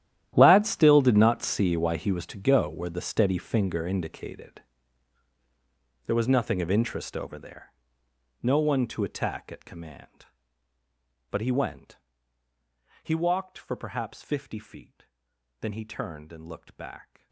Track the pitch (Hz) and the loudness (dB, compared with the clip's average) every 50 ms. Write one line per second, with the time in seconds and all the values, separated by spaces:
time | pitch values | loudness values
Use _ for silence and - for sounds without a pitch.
0 | _ _ _ _ _ _ - 123 127 151 180 208 214 - - - 160 151 147 147 | _ _ _ _ _ _ 6 8 8 8 8 6 4 0 0 4 6 8 8 8
1 | 131 127 107 104 110 113 117 - - - - - 101 90 85 82 82 82 85 85 | 6 6 6 6 6 4 4 0 -6 -8 -2 0 2 2 2 2 0 0 -2 0
2 | - 101 95 87 - - - 101 98 131 139 120 82 78 78 78 87 87 82 - | -2 -2 -2 -2 -4 -8 -12 -2 0 2 2 4 2 0 -6 -6 -6 -6 -6 -6
3 | - - - - 107 92 95 87 - - - 113 98 92 - 85 82 87 95 95 | -8 -4 0 2 2 2 2 -2 -4 -2 -2 0 0 0 -2 -4 -2 -2 -2 -2
4 | 85 - - - - - - - - - _ - _ _ _ _ _ _ _ _ | -4 -6 -8 -10 -12 -12 -12 -12 -16 -18 _ -20 _ _ _ _ _ _ _ _
5 | _ _ _ _ _ _ _ _ _ _ _ _ _ _ _ _ _ _ _ _ | _ _ _ _ _ _ _ _ _ _ _ _ _ _ _ _ _ _ _ _
6 | _ - 117 117 113 120 131 127 117 - 107 90 87 82 98 110 117 - - 78 | _ -2 0 0 2 2 2 2 2 0 -2 -2 0 2 2 0 0 -2 -4 -8
7 | - - - 80 80 73 76 73 73 - - - - _ _ _ _ _ _ _ | -10 -8 -8 -8 -8 -8 -12 -14 -14 -16 -18 -18 -20 _ _ _ _ _ _ _
8 | _ _ _ _ _ _ _ _ - 120 139 156 156 151 143 135 127 117 - - | _ _ _ _ _ _ _ _ -2 0 0 2 2 2 2 0 0 -2 -2 -4
9 | 104 - - - - 101 71 65 _ - - - _ - - 85 85 80 73 71 | -4 -4 -4 -4 -6 -4 -6 -8 _ -14 -18 -16 _ -16 -14 -14 -14 -14 -14 -16
10 | 69 _ _ _ - _ _ _ _ _ _ _ _ _ _ _ _ _ _ _ | -20 _ _ _ -20 _ _ _ _ _ _ _ _ _ _ _ _ _ _ _
11 | _ _ _ _ _ _ - 101 117 127 123 135 131 85 69 67 - - - _ | _ _ _ _ _ _ -6 -4 -2 -2 0 0 -2 -2 -6 -12 -20 -20 -20 _
12 | _ _ _ _ _ _ _ _ _ _ _ _ _ _ _ _ _ _ _ _ | _ _ _ _ _ _ _ _ _ _ _ _ _ _ _ _ _ _ _ _
13 | _ - 160 160 170 175 180 190 185 - _ - - _ 127 110 - 101 - 127 | _ -4 -4 -2 0 0 -2 -2 -4 -10 _ -20 -8 _ -8 -8 -8 -8 -6 -6
14 | 113 110 - - - - 147 139 - - - 107 - - - - - _ _ _ | -6 -6 -10 -20 -6 -4 -4 -4 -4 -8 -12 -12 -12 -14 -18 -20 -20 _ _ _
15 | - _ _ _ _ _ _ _ _ _ _ _ - 107 98 110 110 110 - - | -20 _ _ _ _ _ _ _ _ _ _ _ -8 -8 -6 -8 -10 -10 -8 -8
16 | 120 92 78 76 76 78 82 80 80 82 82 80 _ - _ - 80 67 - - | -6 -6 -8 -12 -12 -14 -14 -14 -10 -12 -12 -12 _ -20 _ -14 -14 -14 -14 -16
17 | - _ _ _ _ _ | -20 _ _ _ _ _